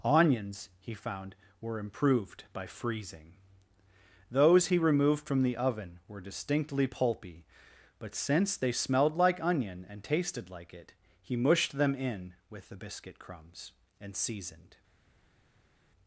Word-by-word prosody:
Onions, 110 - +3
he 115 +4 -10
found, 95 -2 -9 0.2
were 115 -1 -6
improved 105 -1 -1
by - - -7
freezing. 95 -9 -8 1.0
Those 160 +7 +7
he 180 -2 +3
removed 150 -2 +3
from 135 -2 +1
the 125 -2 0
oven 110 -9 -3
were 100 -1 -13
distinctly 140 +8 -2
pulpy, 105 -10 -3 0.5
but - - -12
since 185 +8 +1
they 130 -1 0
smelled 135 +5 +2
like 180 -1 +3
onion 110 - -2
and 105 0 -14
tasted 150 - -3
like 85 -1 -15
it, 85 -1 -18 0.3
he 125 - -5
mushed 140 +3 +3
them 140 -1 +2
in 105 -9 -6
with - - -15
the - - -14
biscuit - - -12
crumbs, 85 -1 -15 0.3
and 100 -1 -13
seasoned. 90 -7 -5
120 Hz, 135 wpm, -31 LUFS, 95-145 Hz, 1.0 s, Those